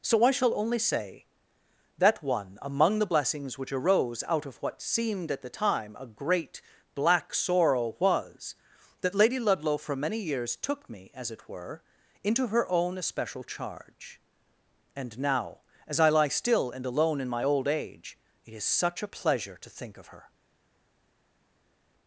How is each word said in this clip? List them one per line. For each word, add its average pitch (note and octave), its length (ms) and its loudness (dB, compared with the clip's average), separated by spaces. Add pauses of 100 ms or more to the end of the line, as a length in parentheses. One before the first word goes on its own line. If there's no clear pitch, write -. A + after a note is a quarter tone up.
So A3 220 4
I C4 80 8
shall B3+ 240 2
only A3+ 240 0
say, G#2+ 460 -4 (720)
that G#3+ 260 4
one G#2 400 -2
among D3 340 4
the G#3+ 80 2
blessings C#3+ 540 -2
which C3+ 120 -6
arose C3+ 560 2
out D3+ 200 0
of B2+ 100 -12
what - 240 -6
seemed G#3 480 -4
at C#3 120 -2
the B2+ 100 -10
time A#2+ 480 -2
a B2+ 80 -10
great, D3 540 -2 (340)
black D#3+ 380 2
sorrow C3+ 680 2
was, B2+ 560 0 (460)
that F#3 140 0
Lady A#3 240 4
Ludlow D#3+ 380 2
for C#3+ 180 -4
many D#3 220 -2
years C#3 380 -4
took - 340 -6
me, G2 240 -14
as B2 160 -8
it A2+ 180 -12
were, G2+ 360 -10 (400)
into A3+ 240 0
her G#3+ 220 2
own F3+ 280 0
especial C3 460 -6
charge; - 760 -12 (760)
and A#2+ 240 -8
now, B2+ 420 -2 (260)
as D#3 120 -2
I D#3+ 100 8
lie D#3 180 4
still D#3 440 0
and B2+ 140 -8
alone C#3+ 360 2
in B2+ 80 -4
my A#2+ 160 -2
old C#3 240 2
age, G#2+ 500 -6 (280)
it A2 80 -14
is A2 100 -10
such - 400 -2
a G#3 40 -6
pleasure A#2 520 -2
to - 120 -18
think A2+ 280 -12
of F#2+ 100 -20
her! F2 200 -20 (1800)